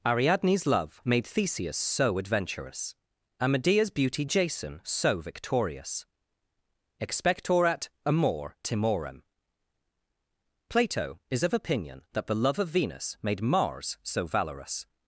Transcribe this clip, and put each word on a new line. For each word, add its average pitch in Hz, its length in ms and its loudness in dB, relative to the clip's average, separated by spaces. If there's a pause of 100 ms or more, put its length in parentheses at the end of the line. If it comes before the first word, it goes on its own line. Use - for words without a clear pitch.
Ariadne's 170 600 4
love 95 400 2
made 123 220 4
Theseus 110 500 -2
so 117 400 0
adventurous, 95 800 -4 (440)
and 127 120 2
Medea's 185 400 4
beauty 139 340 0
Jason 139 640 -2
so 117 340 0
victorious; 80 880 -4 (920)
expectorat 175 880 0 (180)
amor 110 560 0
timorem. 98 600 -2 (1500)
Plato 107 500 0 (100)
is 127 140 0
of 170 100 0
opinion 85 500 -4 (100)
that 107 140 -4
the 110 140 0
love 139 180 2
of 185 100 0
Venus 127 520 -2
made 104 200 -2
Mars 107 640 0
so 95 220 -2
valorous. 78 640 -4 (200)